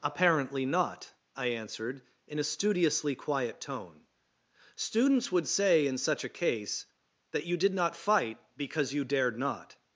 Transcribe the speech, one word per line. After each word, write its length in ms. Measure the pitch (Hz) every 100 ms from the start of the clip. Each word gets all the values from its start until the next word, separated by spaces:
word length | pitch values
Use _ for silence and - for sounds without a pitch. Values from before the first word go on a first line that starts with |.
"Apparently 600 | 147 - 180 160 131 139
not," 480 | 131 170 135 87 - _ _
I 120 | - 123
answered 540 | 117 107 - 117 139 _ _ _
in 120 | 151
a 40 |
studiously 720 | 143 - 208 180 160 - 151
quiet 460 | 131 - 139 120 -
tone. 440 | - 127 90 78 _ _ _ _ _ _ -
"Students 560 | - - 220 277 269 -
would 160 | 180 147
say 380 | - 196 165
in 120 | 139 131
such 260 | - 151
a 60 | 127
case 560 | - 175 117 101 - - _ _ _ _
that 140 | 151
you 120 | 170 175
did 160 | 190
not 220 | 185 170
fight 440 | - - 208 117 113 _ -
because 360 | 143 160 131
you 100 | 143
dared 340 | 131 135 127 113
not." 380 | 135 101 80 - _